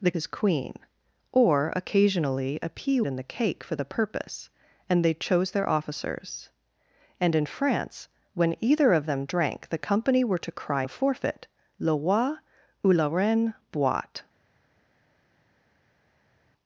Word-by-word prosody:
The 180 - +4
his 170 -3 -4
queen, 175 -10 -1 0.6
or 160 - +4
occasionally 170 -8 +1
a 165 - -3
pea 270 +6 -1
in 130 -2 -3
the 130 - -9
cake 225 -7 -2
for 165 - -4
the 140 -2 -4
purpose, 215 +8 -4 0.4
and 175 -2 +3
they 165 - +4
chose 180 +3 0
their 195 -1 0
officers; 150 -1 -4 0.7
and 175 -3 +2
in 150 -1 +3
France, 280 - -2 0.3
when 170 -2 +2
either 275 - +5
of 155 -1 +1
them 140 -2 -2
drank, 155 +1 -2
the 165 - -2
company 245 +5 +2
were 195 -7 0
to 170 - -8
cry 135 -2 -2
of 130 0 -4
forfeit, 270 - -2 0.3
"Le 160 -1 +1
Roi 205 - +1 0.5
(ou 195 - +6
la 160 -4 +4
Reine) 220 +7 +2 0.2
boit." 140 -4 -1
175 Hz, 140 wpm, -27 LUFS, 150-215 Hz, 0.7 s, ou